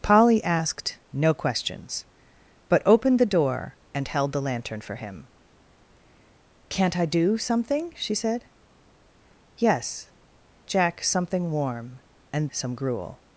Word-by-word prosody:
Polly 220 +2 +7
asked 165 -2 -1 0.2
no 160 +3 +3
questions, - - -3 0.6
but - - +5
opened 245 +5 +6
the 250 - +6
door 155 - 0 0.2
and 140 -1 -3
held 140 -1 -1
the 140 0 -2
lantern 120 -5 -5
for - - -9
him. 100 -4 -12 1.4
"Can't 185 -2 +1
I 175 - +2
do 170 +6 +2
something?" 245 +9 -1
she 215 - -3
said. 225 +2 -2 1.1
"Yes; - - 0 0.6
Jack 175 -3 +1
something 180 -1 0
warm, 130 -4 -4 0.3
and 150 0 -2
some 125 -1 -4
gruel." 125 -1 -5
170 Hz, 120 wpm, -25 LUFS, 135-215 Hz, 1.4 s, Polly